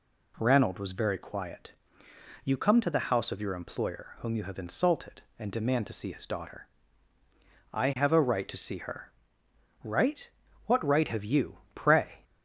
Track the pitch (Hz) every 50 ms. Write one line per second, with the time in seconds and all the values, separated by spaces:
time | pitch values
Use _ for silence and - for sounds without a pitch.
0 | _ _ _ _ _ _ _ - 110 117 135 143 127 92 90 95 101 92 92 92
1 | 110 104 98 92 - - - 101 92 87 90 - _ - - _ _ _ _ _
2 | - - - - - - - - _ 131 135 131 - 196 220 240 - 170 147 127
3 | - - 127 120 120 - 110 95 104 101 92 87 87 - - - 113 95 90 -
4 | - - - - - 117 113 110 98 98 95 - 90 87 - - - 180 170 -
5 | - - - - _ _ _ - 110 104 - 110 107 123 127 120 104 - 113 -
6 | - 98 80 - - - 101 85 82 - - - - _ _ _ _ _ _ _
7 | _ _ _ _ _ _ - _ _ _ _ _ _ _ - 104 117 139 135 -
8 | 143 139 156 165 143 123 110 98 98 - - 113 - - 101 87 - - - -
9 | - - _ _ _ _ _ _ _ _ _ _ _ _ _ _ - 110 104 120
10 | 196 285 302 - - - _ _ _ _ _ - - - 240 254 - 143 143 156
11 | 160 - - 107 101 104 135 147 110 82 - - - _ _ - - 151 156 151
12 | - - - - _ _ _ _